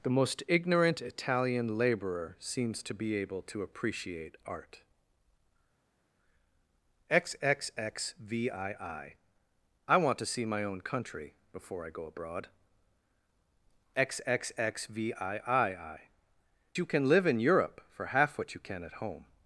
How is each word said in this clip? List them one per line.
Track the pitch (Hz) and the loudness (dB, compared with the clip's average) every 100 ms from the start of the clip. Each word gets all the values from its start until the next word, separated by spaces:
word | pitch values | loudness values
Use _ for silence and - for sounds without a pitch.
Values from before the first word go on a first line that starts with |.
"The | 131 | 4
most | 127 127 - - | 4 4 0 2
ignorant | 170 175 175 170 - | 2 4 4 4 2
Italian | 123 - - 127 127 123 117 107 | -6 -6 0 2 2 2 0 4
laborer | 123 110 98 87 82 - | 4 4 0 -4 -6 -10
seems | - - 120 104 | -6 -2 -2 -2
to | - | -8
be | 101 110 | -6 -2
able | 104 95 95 | 0 -2 -6
to | - 107 | -6 -6
appreciate | 92 - 117 - 95 82 78 - - | -6 -4 -4 -4 -8 -8 -10 -12 -8
art." | 87 - - _ _ _ _ _ _ _ _ _ _ _ _ _ _ _ _ _ _ _ _ _ _ _ | -8 -10 -20 _ _ _ _ _ _ _ _ _ _ _ _ _ _ _ _ _ _ _ _ _ _ _
XXXVII. | 165 - - 139 143 - - 110 - - - 104 117 120 95 95 104 90 80 71 - _ _ _ _ _ _ - | 2 2 -2 0 0 -2 -6 -6 -6 -10 -10 -4 -2 -2 -2 -6 -6 -8 -8 -12 -18 _ _ _ _ _ _ 4
"I | 165 | 4
want | 151 113 | 6 2
to | |
see | 110 - 110 | -2 -2 -2
my | 104 | -2
own | 104 95 | -2 -6
country | - - - 78 73 _ _ | -4 -4 -4 -10 -12 _ _
before | - - 92 82 | -16 -10 -10 -8
I | |
go | 80 80 | -10 -10
abroad." | 76 82 87 - _ _ _ _ _ _ _ _ _ _ _ _ _ _ 127 | -10 -6 -6 -8 _ _ _ _ _ _ _ _ _ _ _ _ _ _ 0
XXXVIII. | 135 - - 120 - - 110 - - 110 110 113 95 104 - 131 107 90 82 78 - _ _ _ _ _ _ - | 0 -2 -2 -2 -2 -4 -4 -4 -8 -4 -4 -4 -6 -6 0 2 2 -2 -10 -14 -18 _ _ _ _ _ _ -6
"You | |
can | 175 151 135 | 0 2 6
live | 175 | 6
in | 175 117 | 6 4
Europe | 123 180 82 - - | 4 4 2 -4 -20
for | - 98 | -10 0
half | 131 143 - | 4 4 2
what | - | -6
you | - | -8
can | - 95 | -8 -8
at | 85 | -8
home." | - 110 73 - _ | -6 -8 -8 -16 _